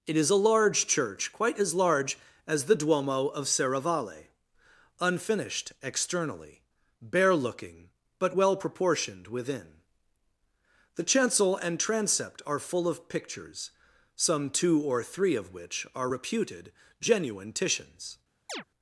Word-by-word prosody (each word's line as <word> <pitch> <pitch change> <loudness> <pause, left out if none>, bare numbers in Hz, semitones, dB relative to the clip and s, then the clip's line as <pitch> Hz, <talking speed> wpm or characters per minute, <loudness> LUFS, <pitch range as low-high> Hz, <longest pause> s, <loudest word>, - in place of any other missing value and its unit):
It 160 - -1
is 155 +2 +4
a - - +7
large 215 0 +5
church, - - 0
quite 225 0 -1
as 200 -4 +2
large 155 -7 +2 0.3
as 155 -2 0
the 220 - +6
Duomo 140 -5 +1
of 145 -1 -6
Serravalle, 135 - 0 0.7
unfinished 180 +5 -2
externally; 135 - -4 0.4
bare 185 - +4
looking, 90 - -6 0.3
but 185 -1 -1
well 195 +1 +4
proportioned 160 - -2
within. 120 - -8 1.1
The 170 - -4
chancel 210 -3 +4
and 170 -3 -2
transept 215 0 +1
are 145 -1 -2
full 175 +5 -2
of 170 0 -4
pictures, - - -8 0.4
some 145 -5 +2
two 170 +1 +3
or 125 -5 -1
three 195 +2 0
of 95 -1 -7
which 85 -1 -7
are 130 -1 -3
reputed 130 - -5 0.3
genuine 110 - 0
Titians. 60 - -3
160 Hz, 125 wpm, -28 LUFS, 130-185 Hz, 1.1 s, a